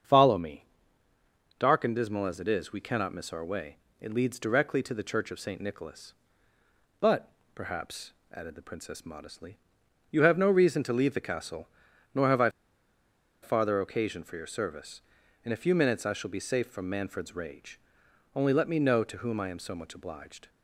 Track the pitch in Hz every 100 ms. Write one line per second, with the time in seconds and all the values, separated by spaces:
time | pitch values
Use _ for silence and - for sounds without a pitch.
0 | _ 135 135 98 80 71 _ _ _ _
1 | _ _ _ _ _ _ 127 135 123 113
2 | 110 104 95 87 90 101 - 101 - 120
3 | 95 87 - 82 85 98 76 - _ _
4 | 110 110 127 117 113 123 147 139 127 110
5 | 98 113 - 90 - 95 101 - 80 -
6 | - _ _ _ _ _ _ _ _ _
7 | 214 180 - _ _ - 92 85 - -
8 | - _ _ - 82 76 - 85 - 80
9 | 82 76 76 - 85 - _ _ _ _
10 | _ 156 156 170 196 185 180 156 127 120
11 | 139 123 - 82 - 80 - _ _ _
12 | _ 135 135 131 117 - _ _ _ _
13 | _ _ _ _ - 117 104 101 92 120
14 | 107 90 80 85 80 - 95 76 - -
15 | _ _ _ _ 117 110 170 180 135 110
16 | 104 101 98 95 - 127 117 - 90 101
17 | 98 - 82 90 82 73 - - _ _
18 | _ _ _ 139 139 139 160 165 139 117
19 | 107 95 120 110 95 87 - 87 80 -
20 | 92 76 71 - - _